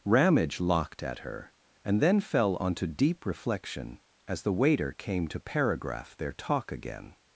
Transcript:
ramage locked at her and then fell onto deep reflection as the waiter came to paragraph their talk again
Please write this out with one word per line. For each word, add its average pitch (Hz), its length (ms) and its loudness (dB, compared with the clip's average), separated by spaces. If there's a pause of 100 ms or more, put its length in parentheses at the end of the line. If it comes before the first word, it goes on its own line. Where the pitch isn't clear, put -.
ramage 117 540 4
locked 87 440 0
at 64 160 -6
her 55 340 -10 (320)
and 104 160 2
then 190 180 4
fell 110 380 2
onto 92 300 -2
deep 135 380 0
reflection 85 760 -4 (280)
as 92 140 -4
the 101 120 0
waiter 101 380 2
came 90 360 -2
to - 120 -6
paragraph 76 800 -4
their 71 140 -4
talk - 400 -4
again 53 440 -10 (200)